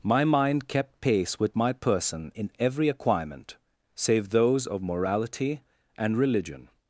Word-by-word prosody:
My 115 +8 +3
mind 140 -2 +2
kept 135 -1 -3
pace 95 -4 +1
with 105 0 0
my 120 +2 +2
person 80 - -1
in 105 -2 -7
every 130 +6 +1
acquirement 80 - -2 0.4
save 110 -4 +1
those 120 +4 +4
of 100 -4 -5
morality 105 +10 -2 0.4
and 110 +1 -1
religion. 95 - -1
115 Hz, 140 wpm, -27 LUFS, 95-135 Hz, 0.4 s, those